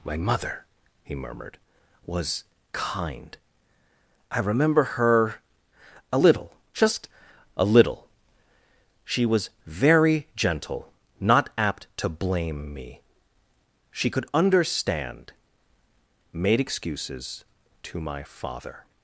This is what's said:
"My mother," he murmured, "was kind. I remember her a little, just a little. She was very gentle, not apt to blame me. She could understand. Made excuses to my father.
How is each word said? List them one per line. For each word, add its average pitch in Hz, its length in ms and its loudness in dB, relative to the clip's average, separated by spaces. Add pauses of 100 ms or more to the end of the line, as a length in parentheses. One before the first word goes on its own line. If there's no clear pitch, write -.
"My 78 140 -8
mother," - 480 -4 (380)
he - 100 -10
murmured, 58 460 -12 (480)
"was 85 360 -6 (280)
kind. - 680 -8 (920)
I - 80 -2
remember 131 560 2
her 117 460 2 (720)
a 131 60 2
little, 156 440 4 (100)
just - 380 0 (480)
a - 80 2
little. 107 420 6 (960)
She 120 200 0
was 110 240 2 (160)
very 156 680 4
gentle, 76 580 -4 (260)
not 120 380 4
apt 107 300 -2 (100)
to - 140 -2
blame 80 640 -4
me. 65 260 -14 (920)
She - 200 -4
could - 240 -4
understand. 98 1000 0 (1000)
Made 101 300 0
excuses - 840 -8 (360)
to - 180 -10
my 73 240 -8
father. - 680 -12 (160)